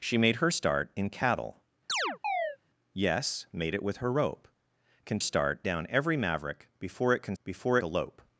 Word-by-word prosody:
She 120 -1 +1
made 115 0 +6
her 165 - +4
start 75 - +2
in 100 0 -2
cattle, - - -1 1.3
yes, - - 0
made 80 +1 -2
it 100 - -1
with 100 0 -3
her 125 -1 -1
rope; 150 +4 0 0.6
Can - - -2
start 70 +1 +1
down 85 -4 -2
every 145 +6 +3
maverick 80 - -2
before 105 +7 +1
it 125 - +1
can 100 - -6
before 105 +7 +1
a - - -2
lope. 80 - -4
100 Hz, 165 wpm, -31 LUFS, 85-125 Hz, 1.3 s, made